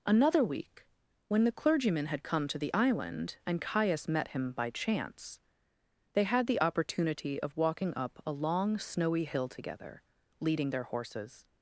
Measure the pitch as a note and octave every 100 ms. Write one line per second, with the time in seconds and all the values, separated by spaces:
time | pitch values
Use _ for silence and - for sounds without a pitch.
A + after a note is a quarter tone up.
0 | - G#3+ C#4+ E4 G#3 C#3 - - _ _
1 | _ _ _ G#3+ A3+ - D4+ D#4+ B3 D#3+
2 | D3 D3 - D#3+ C#3+ C#3+ D3 F#3+ C4 F#3
3 | E2+ - F2 - - E3+ - G#3+ G#3+ D#3
4 | - D#3 - C3+ C3 B2 A#2+ - - G3+
5 | F2 - - - _ _ _ _ _ _
6 | _ - G3 A#3+ B3 A3+ E3 - D#3+ -
7 | E3 D#3 C#3+ C#3 D3 D#3+ D#3+ D#3+ F#3 -
8 | B2+ - - C#3+ D#3 F3 G3+ G#3+ - -
9 | E3 E3 D#3 C#3+ B2+ - - D#2+ - -
10 | _ _ _ _ D#3+ D3+ C#3 C3 B2 A#2+
11 | A#2+ A2 A2 - _ _